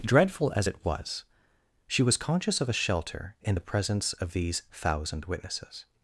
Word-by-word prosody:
Dreadful 145 - +6
as 100 -1 +2
it 95 0 -3
was, - - -3 0.6
she 135 - +4
was 120 -2 +6
conscious 180 - +1
of 140 - 0
a - - +2
shelter 100 -1 -1
in 105 -3 +1
the 90 - 0
presence 100 +2 0
of 90 -3 -6
these 85 -1 -1
thousand 75 0 -2
witnesses. - - -6
105 Hz, 170 wpm, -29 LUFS, 90-135 Hz, 0.6 s, Dreadful